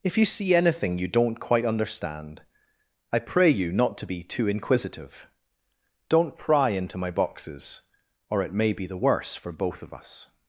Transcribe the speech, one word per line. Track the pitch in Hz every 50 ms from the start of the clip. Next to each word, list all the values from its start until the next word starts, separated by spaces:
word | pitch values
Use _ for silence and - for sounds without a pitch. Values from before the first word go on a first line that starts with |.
| _
If | 185 -
you | 220 220
see | - - - 202 185 175
anything | 170 175 175 165 - - 90 90
you | 90 92
don't | 95 - 120 120 117 113 -
quite | - - 120 117 117
understand, | 117 113 110 110 - - - - 78 76 76 76 76 76 - - _ _ _ _ _ _ _ _ _ _ _ _ _ -
I | 117
pray | - - - 180 185 165
you | 135 98 92 85
not | 90 104 123 120 104 -
to | -
be | 87 92 87
too | 82 - - - 117 101
inquisitive; | 101 107 - - 135 123 - 92 - - 73 67 - - - _ _ _ _ _ _ _ _ _ _ _ _ _ _ _ _ _
don't | 160 160 170 147 - -
pry | - - 156 143 135 120
into | 101 92 92 87 -
my | 95 92 90
boxes, | 85 98 92 - - - - 80 73 71 - - - - _ _ _ _ _ _ _ _ _ _
or | 110 101
it | 95 76 90
may | 104 110 110
be | 101 - 95
the | 87 95
worse | 90 107 135 117 71 - - -
for | - - 90
both | 82 - 98 90 85 -
of | 85 -
us." | - 62 - - - - - _ _ _ _